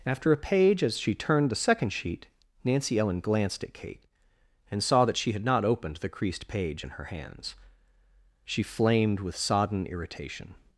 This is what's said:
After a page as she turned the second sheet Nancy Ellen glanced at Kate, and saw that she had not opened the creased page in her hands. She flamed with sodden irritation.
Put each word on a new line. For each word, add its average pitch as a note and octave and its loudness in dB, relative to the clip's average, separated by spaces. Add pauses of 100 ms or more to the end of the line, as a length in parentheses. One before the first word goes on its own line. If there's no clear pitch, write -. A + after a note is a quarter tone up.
After C3 0
a D3 6
page F#3+ 4
as A2+ 0
she - 0
turned D3 2
the D3 -2
second - 2
sheet - -6 (360)
Nancy B2+ 2
Ellen G2 2
glanced G#2+ 0
at - -12
Kate, - -14 (680)
and G#2 -2
saw B2+ 6
that A2 0
she - -2
had G#2 -4
not A#2 2
opened F#2+ 0
the - -6
creased - -6
page E2+ -4
in - -12
her D2+ -12
hands. - -12 (880)
She - -4
flamed A2 2
with F#2 -6
sodden G2+ 0
irritation. E2+ -12 (240)